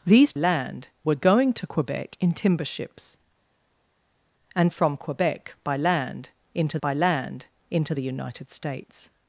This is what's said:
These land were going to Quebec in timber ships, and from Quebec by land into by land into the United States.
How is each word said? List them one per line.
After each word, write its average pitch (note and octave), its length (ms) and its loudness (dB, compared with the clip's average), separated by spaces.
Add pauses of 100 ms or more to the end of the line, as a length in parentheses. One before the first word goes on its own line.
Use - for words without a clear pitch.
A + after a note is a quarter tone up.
These A#3+ 280 8
land C#3+ 540 -2 (140)
were D3+ 140 2
going A3+ 360 4
to - 140 -6
Quebec - 520 -4
in F3 140 2
timber E3+ 320 0
ships, - 540 -10 (1400)
and F3 160 4
from D3 240 0
Quebec D3+ 680 -4
by C#3 120 -2
land C#3+ 540 -2 (240)
into D#3+ 260 -2
by C#3+ 120 -2
land C#3+ 540 -2 (240)
into D#3+ 240 0
the C#3 100 -2
United C3 480 -8
States. - 600 -12 (180)